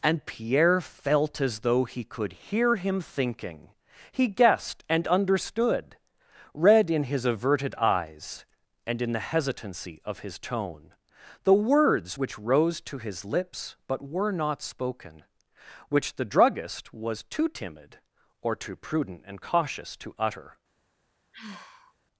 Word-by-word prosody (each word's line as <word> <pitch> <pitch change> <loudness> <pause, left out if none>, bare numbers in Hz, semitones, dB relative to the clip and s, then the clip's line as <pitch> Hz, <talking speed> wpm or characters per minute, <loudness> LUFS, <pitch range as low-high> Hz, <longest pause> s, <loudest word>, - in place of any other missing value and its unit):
And 155 0 +2
Pierre 155 +11 +3
felt 150 -2 0
as 125 -6 0
though 120 +3 +3
he 120 0 -7
could 110 -4 -6
hear 235 - +1
him 190 -2 -2
thinking; 120 - -6 0.4
he 260 -1 +2
guessed 235 +2 +4
and 165 +1 +2
understood, 195 +6 +1 0.6
read 205 +4 +7
in 155 -3 +2
his 140 -1 -3
averted 130 +4 +1
eyes 85 -9 -1 0.4
and 120 0 -2
in 120 -1 -1
the 115 -2 -3
hesitancy 100 - -4
of - - -7
his - - -9
tone, 80 -2 -7 0.5
the 190 - +7
words 210 - +4
which 135 -5 -5
rose 150 +10 +2
to 140 - -9
his 105 -4 -8
lips 180 - -4
but 135 - -2
were 180 +10 -2
not 150 -5 -2
spoken, 105 -12 -7 0.6
which - - +1
the - - -3
druggist - - +2
was 110 0 -6
too 320 +1 -1
timid - - -12 0.4
or - - -1
too - - -10
prudent 140 - -4
and 100 -1 -13
cautious 170 -3 -2
to - - -13
utter. - - -4
140 Hz, 135 wpm, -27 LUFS, 115-180 Hz, 0.6 s, read